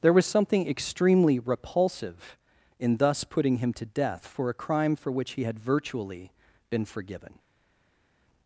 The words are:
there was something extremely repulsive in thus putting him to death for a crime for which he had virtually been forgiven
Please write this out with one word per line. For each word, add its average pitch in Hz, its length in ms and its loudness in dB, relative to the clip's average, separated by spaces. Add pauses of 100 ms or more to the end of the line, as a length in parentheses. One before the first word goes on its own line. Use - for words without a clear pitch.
there 165 120 6
was 180 120 6
something 202 420 2
extremely 175 720 4
repulsive 117 960 -4 (420)
in 120 180 0
thus 143 260 2
putting 135 340 0
him 120 160 -2
to - 120 -8
death 113 400 -4
for 127 240 -6
a 120 40 -6
crime 151 420 -2
for 143 160 -8
which 127 200 -4
he 131 120 -6
had 113 160 -6
virtually 110 720 -4 (400)
been 113 140 -2
forgiven 98 480 -12 (1120)